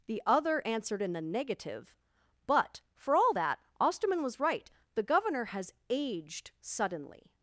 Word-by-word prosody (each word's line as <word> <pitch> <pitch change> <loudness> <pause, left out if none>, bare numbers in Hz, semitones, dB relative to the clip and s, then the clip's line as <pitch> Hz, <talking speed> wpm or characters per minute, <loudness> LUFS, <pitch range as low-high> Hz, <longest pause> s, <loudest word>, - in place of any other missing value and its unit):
The 220 -1 -4
other 315 -1 +4
answered 220 -2 -2
in 190 -3 -1
the 165 - -5
negative, 225 - -5 0.5
but, - - +3
for 285 +1 +1
all 455 +7 +7
that, - - 0 0.2
Osterman 365 0 +2
was 260 -1 -4
right. 315 +3 0 0.2
The 220 - +1
Governor 320 - +2
has 195 -3 -7 0.2
aged 220 - -4
suddenly. 175 - -5
240 Hz, 145 wpm, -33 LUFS, 200-310 Hz, 0.5 s, all